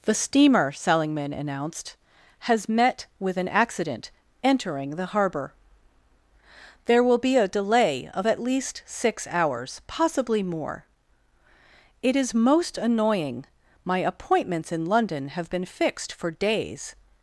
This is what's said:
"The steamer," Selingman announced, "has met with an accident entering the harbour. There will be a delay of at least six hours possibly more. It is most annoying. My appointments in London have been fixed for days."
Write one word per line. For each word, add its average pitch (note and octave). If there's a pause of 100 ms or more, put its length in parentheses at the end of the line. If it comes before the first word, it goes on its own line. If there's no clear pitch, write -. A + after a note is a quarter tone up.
"The G#3+
steamer," B3
Selingman D#3
announced, C#3+ (540)
"has A3+
met A#3 (140)
with F#3+
an F3+
accident F3+ (340)
entering D#3
the F#3
harbour. F3+ (1300)
There A#3+
will B3
be C4
a G#3+
delay G3+
of F#3+
at A3+
least B3+
six -
hours C#3
possibly B3
more. E3 (1160)
It B3+
is C4
most C4
annoying. G#3 (380)
My F#3
appointments F3+
in E3
London F3+
have E3+
been F3+
fixed -
for -
days." D#3+ (280)